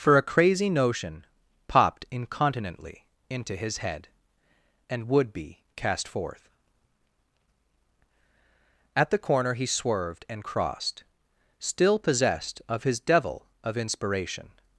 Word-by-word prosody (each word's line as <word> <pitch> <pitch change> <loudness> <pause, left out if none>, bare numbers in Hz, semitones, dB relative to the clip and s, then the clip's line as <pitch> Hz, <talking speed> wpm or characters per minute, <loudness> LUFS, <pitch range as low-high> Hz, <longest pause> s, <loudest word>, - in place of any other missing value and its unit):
For 145 -2 +8
a 140 - +6
crazy 190 +4 +5
notion 120 - 0 0.4
popped - - +4
incontinently 120 - -4 0.2
into 120 -5 -6
his 110 +1 -4
head, - - -6 0.8
and 120 -3 -5
would 135 -3 +3
be 80 -6 -12
cast - - -2
forth. - - -8 2.5
At 150 +2 +4
the 210 - +3
corner 130 -8 +2
he 130 +1 -3
swerved 90 -10 -1
and 110 -3 -10
crossed, - - -3 0.6
still 205 +4 +3
possessed 130 -9 +1
of 115 -1 -3
his 125 -4 0
devil 165 +3 +2 0.2
of 115 0 -5
inspiration. 100 -5 -3
125 Hz, 115 wpm, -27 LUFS, 110-145 Hz, 2.5 s, For